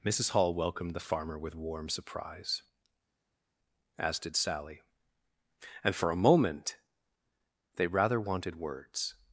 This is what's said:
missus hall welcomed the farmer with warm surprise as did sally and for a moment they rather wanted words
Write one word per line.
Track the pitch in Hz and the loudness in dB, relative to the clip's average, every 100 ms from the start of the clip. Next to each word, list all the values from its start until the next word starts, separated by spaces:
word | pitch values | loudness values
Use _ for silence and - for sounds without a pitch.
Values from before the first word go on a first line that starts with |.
missus | 104 - 117 | 0 0 2
hall | 107 90 | 4 4
welcomed | 85 85 - 85 | 2 -2 -2 -6
the | 82 | -6
farmer | - 80 78 78 | -4 -4 -2 -8
with | 78 | -8
warm | 80 80 80 78 | -8 -8 -6 -6
surprise | - - - 80 82 - - _ _ _ _ _ _ _ _ _ _ _ _ _ - | -8 -8 -10 -10 -10 -6 -8 _ _ _ _ _ _ _ _ _ _ _ _ _ -4
as | 80 80 | -4 -2
did | 85 | -6
sally | 78 - 78 76 78 _ _ _ _ _ _ _ _ - - | -4 -2 -4 -8 -16 _ _ _ _ _ _ _ _ -20 0
and | 101 | 0
for | 95 87 | 2 0
a | 87 | 6
moment | 110 170 101 73 - - _ _ _ _ _ _ _ _ _ - | 8 8 6 0 -8 -12 _ _ _ _ _ _ _ _ _ -2
they | 87 | 2
rather | 95 107 120 | 4 4 2
wanted | 101 92 90 80 | 0 -2 -4 -8
words | 78 67 - - - - _ | -8 -8 -10 -8 -8 -10 _